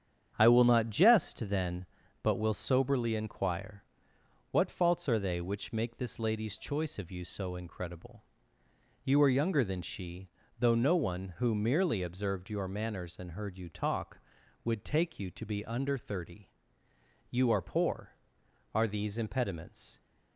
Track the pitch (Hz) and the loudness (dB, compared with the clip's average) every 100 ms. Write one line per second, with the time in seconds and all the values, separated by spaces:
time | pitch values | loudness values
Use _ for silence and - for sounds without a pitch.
0 | _ _ _ - 113 120 120 117 113 107 | _ _ _ 4 8 8 8 6 2 6
1 | 202 220 - - 101 98 90 87 92 _ | 6 6 2 -6 0 0 0 -2 -6 _
2 | _ _ 110 104 110 107 - 131 131 135 | _ _ 0 2 0 -2 2 2 4 0
3 | 117 110 107 - 95 87 - 101 _ _ | 0 -2 -4 -2 -2 -2 -6 -16 _ _
4 | _ _ _ _ _ 135 180 - 175 175 | _ _ _ _ _ 0 0 2 2 2
5 | - 113 98 87 87 104 - 110 113 - | 0 0 0 -2 -2 -6 -4 -4 -4 -4
6 | 123 - 110 110 107 - - 143 160 - | -6 -2 -2 -2 -4 -6 -4 -4 -4 -6
7 | 87 90 87 - 92 90 87 - 90 87 | -6 -8 -6 -6 -4 -4 -8 -8 -8 -8
8 | - 107 _ _ _ _ _ _ _ _ | -12 -18 _ _ _ _ _ _ _ _
9 | - 143 143 131 170 160 98 92 - - | 0 4 4 4 2 0 0 -2 -4 -8
10 | 87 90 95 _ _ _ 120 117 127 175 | -8 -8 -12 _ _ _ 2 4 2 2
11 | 107 90 95 87 120 107 107 147 185 104 | 0 -2 -6 -2 0 0 0 0 0 0
12 | 87 92 101 98 95 104 95 101 113 101 | -2 -2 -2 -2 -4 -4 -4 -4 -4 -4
13 | 87 - 90 85 104 92 87 - 151 107 | -8 -8 -10 -6 -8 -8 -12 -6 -4 -4
14 | 85 - _ _ _ _ 117 110 - 151 | -6 -16 _ _ _ _ -4 -4 0 0
15 | 175 - 95 - 101 104 98 117 139 135 | 0 -4 -8 -8 -6 -4 -4 -4 -2 -4
16 | - 98 85 85 - _ _ _ _ _ | -4 -6 -6 -14 -20 _ _ _ _ _
17 | _ _ _ 123 123 104 - 170 170 - | _ _ _ 0 2 2 0 0 0 -2
18 | 101 _ _ _ _ _ _ 110 113 104 | -12 _ _ _ _ _ _ -2 0 0
19 | 104 104 110 131 110 82 87 - - - | -2 -2 -2 -2 -2 -4 -8 -10 -10 -10
20 | _ _ _ | _ _ _